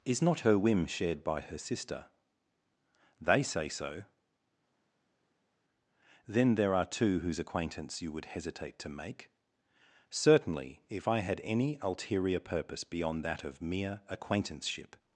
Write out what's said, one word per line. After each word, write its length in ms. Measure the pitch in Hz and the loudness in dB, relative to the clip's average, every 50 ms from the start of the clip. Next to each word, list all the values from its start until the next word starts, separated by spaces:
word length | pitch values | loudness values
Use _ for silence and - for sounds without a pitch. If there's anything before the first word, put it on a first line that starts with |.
| _ | _
"Is 180 | - 123 123 | 0 2 4
not 180 | 160 170 165 - | 4 4 4 4
her 160 | - 113 104 | 6 6 6
whim 300 | 101 95 113 110 92 80 | 6 6 4 4 4 2
shared 360 | - - - 95 85 82 73 73 | 0 -2 -2 0 -2 -2 -2 -2
by 180 | 80 78 73 | -4 -4 -4
her 160 | - - 85 | -6 -8 -12
sister?" 500 | 76 - - 123 - - - 73 67 - - _ _ _ _ _ _ _ _ _ _ _ _ _ _ _ _ _ _ _ _ _ _ | -10 -6 -6 -6 -6 -6 -8 -10 -10 -10 -16 _ _ _ _ _ _ _ _ _ _ _ _ _ _ _ _ _ _ _ _ _ _
"They 240 | 78 82 95 135 143 | 4 4 4 4 4
say 260 | - - - 78 73 | 0 -4 -4 -4 -4
so." 360 | - - 76 71 73 87 101 _ _ _ _ _ _ _ _ _ _ _ _ _ _ _ _ _ _ _ _ _ _ _ _ _ _ _ _ _ _ _ _ _ _ _ _ _ _ _ _ _ - _ _ | -8 -8 -8 -8 -8 -10 -14 _ _ _ _ _ _ _ _ _ _ _ _ _ _ _ _ _ _ _ _ _ _ _ _ _ _ _ _ _ _ _ _ _ _ _ _ _ _ _ _ _ -20 _ _
"Then 280 | - 101 117 127 127 113 | 0 2 4 6 6 6
there 200 | 104 104 98 95 | 6 4 4 4
are 120 | 92 87 | 4 2
two 340 | - - - 120 104 92 85 | 0 0 2 2 4 4 2
whose 200 | 80 87 80 80 | 0 -2 -2 -2
acquaintance 640 | 80 - - 92 82 76 - - 76 69 - - | -4 -2 -2 -2 -2 -2 -6 -8 -10 -10 -10 -8
you 100 | 87 80 | -8 -8
would 140 | 76 78 76 | -8 -8 -12
hesitate 520 | - - 90 80 85 78 - 82 73 - - | -10 -10 -8 -8 -8 -8 -8 -12 -12 -12 -12
to 100 | - 80 | -14 -12
make?" 400 | 73 73 73 98 131 - - _ _ _ _ _ _ _ _ _ _ _ _ _ _ _ _ _ | -12 -10 -12 -12 -12 -14 -18 _ _ _ _ _ _ _ _ _ _ _ _ _ _ _ _ _
"Certainly, 720 | - - - 151 156 160 - - 80 71 65 65 78 _ _ | -8 4 6 8 8 8 6 0 -4 -4 -6 -10 -14 _ _
if 200 | _ 107 95 - | _ -10 -4 -2
I 120 | 110 113 113 | 0 0 0
had 220 | 95 90 95 - - | 0 -2 -4 -4 -2
any 340 | - 110 117 127 147 147 143 | -2 0 0 0 0 -2 -4
ulterior 580 | - 95 90 - - - 107 95 92 95 92 82 | -4 -4 -4 -4 -4 -2 0 0 2 2 0 0
purpose 440 | - - 92 82 76 - - - - | -2 -2 -4 -4 -4 -4 -10 -12 -10
beyond 400 | _ - 85 85 80 80 80 76 | _ -6 -4 -2 -2 -2 -2 -4
that 180 | 85 78 - | -4 -6 -6
of 180 | - 76 67 - | -8 -12 -10 -8
mere 420 | 85 82 90 95 98 98 101 101 _ - | -6 -4 -4 -4 -4 -4 -6 -8 _ -12
acquaintanceship." 880 | 92 - - - 101 104 92 - 80 69 - - - - 73 _ - _ _ _ _ | -12 -12 -4 0 0 0 0 -2 -10 -8 -8 -8 -8 -8 -12 _ -20 _ _ _ _